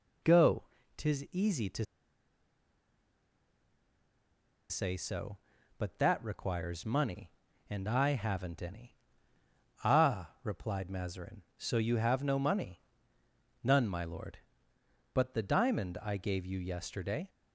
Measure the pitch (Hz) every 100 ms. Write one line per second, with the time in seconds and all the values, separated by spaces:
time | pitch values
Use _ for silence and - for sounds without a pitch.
0 | _ _ - 170 143 95 - _ _ -
1 | 151 143 - 180 214 156 98 - 110 _
2 | _ _ _ _ _ _ _ _ _ _
3 | _ _ _ _ _ _ _ _ _ _
4 | _ _ _ _ _ _ _ - 95 92
5 | - 90 98 104 _ _ _ _ 104 _
6 | 147 180 113 - 98 87 87 87 110 135
7 | 131 90 - _ _ _ _ 101 95 123
8 | 143 135 104 95 90 82 85 110 123 _
9 | _ _ _ _ _ _ _ _ 107 139
10 | 156 104 85 _ 113 95 110 98 92 95
11 | 90 92 87 98 - _ - 120 113 117
12 | 117 131 143 139 139 208 95 87 _ _
13 | _ _ _ _ _ _ 120 139 113 87
14 | 85 82 - - _ _ _ _ _ _
15 | _ 131 123 117 98 156 254 202 92 90
16 | 107 101 101 95 92 95 92 87 - 101
17 | 92 113 190 _ _